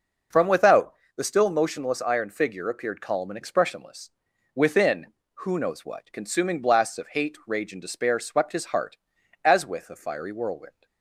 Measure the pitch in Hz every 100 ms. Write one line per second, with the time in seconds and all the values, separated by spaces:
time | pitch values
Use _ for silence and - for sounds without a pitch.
0 | _ _ _ 160 180 185 208 131 - _
1 | _ - 135 196 214 156 156 160 131 123
2 | 123 120 104 - 147 92 95 120 117 101
3 | - 98 92 107 - 180 175 - - -
4 | - _ _ _ _ - 151 151 180 95
5 | 78 _ _ - 196 180 104 76 - -
6 | _ - 104 - 180 165 123 117 110 -
7 | - 151 151 151 - 107 104 95 90 -
8 | 123 117 - 147 151 170 - 95 - _
9 | _ _ _ _ - 180 143 85 - -
10 | - 76 90 107 113 78 - _ _ _